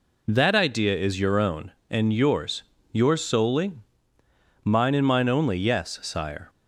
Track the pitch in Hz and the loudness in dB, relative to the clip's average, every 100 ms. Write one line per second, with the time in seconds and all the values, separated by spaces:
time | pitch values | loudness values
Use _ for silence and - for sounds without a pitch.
0 | _ _ - 110 160 214 170 113 104 92 | _ _ -2 2 2 2 0 0 0 0
1 | 98 92 98 101 104 80 92 _ _ 113 | -2 0 0 2 0 -4 -10 _ _ -2
2 | 110 110 143 98 73 - _ _ _ 110 | 0 2 2 0 -4 -10 _ _ _ 0
3 | 127 160 - 117 113 135 196 143 - _ | 2 0 -2 0 2 0 -2 -8 -20 _
4 | _ _ _ _ _ _ 107 110 127 143 | _ _ _ _ _ _ 0 2 2 2
5 | 139 127 123 131 151 90 101 113 78 - | 2 2 2 2 0 0 0 0 -4 -12
6 | - 85 78 73 87 _ | -8 -6 -6 -10 -16 _